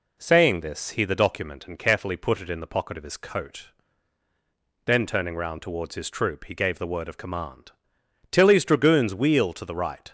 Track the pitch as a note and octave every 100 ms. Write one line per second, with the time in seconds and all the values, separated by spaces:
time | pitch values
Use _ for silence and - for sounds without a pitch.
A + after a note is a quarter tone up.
0 | _ _ - E3+ D#3+ F2 D#2 - - -
1 | G2 F#2+ G2+ - D#2+ C#2 - F2 A2+ G#2+
2 | G2 F2+ - A2 F2 E2 D#2+ G2 - D2+
3 | D2 - - G2 D2 - - _ _ _
4 | _ _ _ _ _ _ _ _ - A#2+
5 | G#2 G2+ F2 E2+ E2+ D#2+ - E2+ E2 -
6 | D#2+ - G#2+ D2 - F2+ F#2+ F2 F2 F2
7 | E2 - F#2 F2 D#2 - - _ _ _
8 | _ _ _ - G3 G3 - D3 D3+ D#3+
9 | A2 G2 C#3+ D3 F#2+ - F2+ E2+ E2+ C#2
10 | -